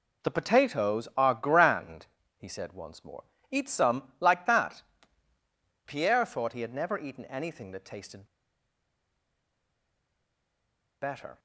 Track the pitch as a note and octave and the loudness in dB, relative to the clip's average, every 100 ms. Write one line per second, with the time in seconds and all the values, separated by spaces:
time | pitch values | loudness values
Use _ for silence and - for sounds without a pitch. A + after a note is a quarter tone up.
0 | _ _ D#3 E3 - A#3+ C#4 C3+ G#2 A2 | _ _ -4 -2 4 4 4 0 0 0
1 | A#2 - C3+ A#2 C#3+ E3 D#3+ G2 D#2 D#2+ | -4 2 2 2 4 6 6 4 -4 -18
2 | - _ _ _ G2 - F2 F#2 D#2+ - | -20 _ _ _ -14 -10 -10 -10 -14 -14
3 | D2 C#2+ _ _ _ C4+ C4+ - C3 B2+ | -16 -18 _ _ _ -6 -6 2 2 2
4 | - _ F3+ F3+ - A#3 F2 - _ _ | -6 _ 4 4 2 2 0 -8 _ _
5 | _ _ _ _ _ _ _ _ - C#3+ | _ _ _ _ _ _ _ _ -12 -2
6 | F3 B3 A#3 C3 A#2 A#2+ A#2 C3 E3+ G#3 | 0 2 0 -4 -4 -4 -8 -6 -6 -6
7 | C#3+ C3 - C3+ E3 D#3 G2 F#2+ - G#2 | -8 -12 -10 -8 -8 -10 -12 -12 -12 -14
8 | - G2 G2 _ _ _ _ _ _ _ | -14 -18 -20 _ _ _ _ _ _ _
9 | _ _ _ _ _ _ _ _ _ _ | _ _ _ _ _ _ _ _ _ _
10 | _ _ _ _ _ _ _ _ _ _ | _ _ _ _ _ _ _ _ _ _
11 | C#3 C3 C#2 - | -10 -10 -14 -16